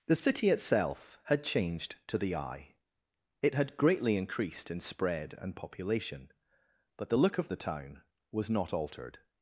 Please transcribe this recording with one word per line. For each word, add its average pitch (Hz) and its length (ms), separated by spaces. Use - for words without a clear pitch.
The 160 80
city 262 340
itself - 760
had 147 180
changed 85 540
to 113 100
the 92 180
eye. 69 400
It 143 120
had 135 220
greatly 139 400
increased 92 540
in 87 100
spread 82 580
and 95 160
population, 92 760
but 104 120
the 117 80
look 180 220
of 170 100
the 90 80
town 71 460
was 107 180
not 98 240
altered. 73 460